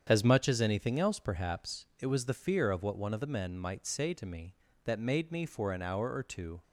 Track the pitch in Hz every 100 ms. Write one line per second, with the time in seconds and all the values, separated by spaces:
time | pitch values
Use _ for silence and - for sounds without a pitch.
0 | - 110 120 131 - 120 110 101 120 131
1 | 196 202 - 87 90 87 - - - _
2 | 135 135 123 127 - 190 117 92 101 98
3 | 104 107 143 123 90 90 90 95 - -
4 | 156 175 95 85 85 - _ _ - 110
5 | 117 147 160 170 160 - 101 92 90 95
6 | 123 127 - - 82 87 _